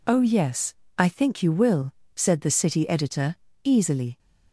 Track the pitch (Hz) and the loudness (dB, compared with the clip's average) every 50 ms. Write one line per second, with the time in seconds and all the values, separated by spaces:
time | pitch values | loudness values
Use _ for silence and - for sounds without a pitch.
0 | _ - 240 254 247 226 233 214 156 131 123 - - - - - - - _ - | _ 2 2 2 2 2 2 2 0 0 -4 -6 -8 -8 -10 -16 -20 -10 _ 0
1 | 180 180 - - 277 277 202 - - 165 160 170 240 247 196 147 131 135 _ - | 0 0 2 0 -2 -2 0 0 0 0 2 2 2 2 2 0 -2 -6 _ -16
2 | - - _ - - - 175 147 - 151 - - - 160 - 160 151 - 175 151 | -20 -18 _ -4 0 0 0 0 0 -2 -2 0 -2 0 0 0 -2 0 -2 -2
3 | 147 135 - 147 139 147 175 _ - - - _ _ 277 269 233 175 165 143 131 | -2 -4 -4 -4 -4 -4 -4 _ -16 -20 -20 _ _ 2 2 2 2 0 -2 -2
4 | 127 120 123 _ _ _ _ _ _ _ | -4 -6 -8 _ _ _ _ _ _ _